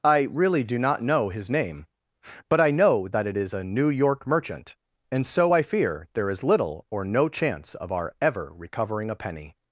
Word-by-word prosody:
I 150 -1 +6
really 160 +3 +1
do 120 +1 -3
not 135 -1 +1
know 145 -6 +2
his 100 +1 -8
name, 75 -3 -2 0.6
but 160 - +4
I 160 -3 +6
know 150 - +4
that 105 +1 -1
it 100 0 -4
is 100 -1 -3
a 95 - -5
New 115 +11 0
York 140 -1 +1
merchant, 160 +5 -3 0.4
and 130 0 0
so 175 0 +4
I 170 -2 +6
fear 145 - -1
there 100 - -1
is 95 - -6
little - - +1
or 100 -2 -5
no 125 +10 +2
chance 150 - -3
of - - -11
our - - -4
ever 70 - 0
recovering 110 +6 -5
a 110 - -5
penny." 80 -3 -11
120 Hz, 205 wpm, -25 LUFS, 95-150 Hz, 0.6 s, I